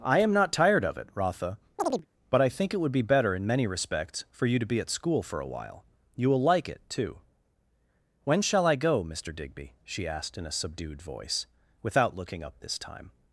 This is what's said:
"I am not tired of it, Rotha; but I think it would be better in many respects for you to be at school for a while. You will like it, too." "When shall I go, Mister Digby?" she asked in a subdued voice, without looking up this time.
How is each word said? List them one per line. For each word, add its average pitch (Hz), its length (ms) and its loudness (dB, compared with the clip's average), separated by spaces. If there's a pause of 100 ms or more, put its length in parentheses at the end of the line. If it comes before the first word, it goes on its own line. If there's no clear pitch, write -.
"I 131 160 4
am 214 140 4
not 196 180 4
tired 175 320 4
of 87 140 -2
it, 58 160 -12
Rotha; 92 460 -2 (720)
but 131 100 6
I 131 80 6
think 190 240 -2
it 196 80 -2
would 151 100 2
be 127 120 2
better 113 320 4
in 95 100 -2
many 120 220 2
respects 90 640 -4
for - 160 -2
you 120 100 4
to 117 80 2
be 110 160 0
at - 80 -8
school 160 320 0
for 87 180 -6
a 69 80 -6
while. 57 380 -12 (300)
You 127 160 2
will 131 100 4
like 165 260 2
it, - 220 -12
too." - 300 -4 (1040)
"When 160 180 2
shall 196 240 2
I 156 120 6
go, 139 260 2
Mister 80 300 -8
Digby?" 71 400 -10 (100)
she - 240 -8
asked 78 300 -6
in 85 100 -8
a 76 60 -8
subdued 80 500 -8
voice, 57 440 -8 (360)
without 113 320 2
looking 87 300 -10
up 67 160 -14
this - 180 -8
time. 80 320 -14 (220)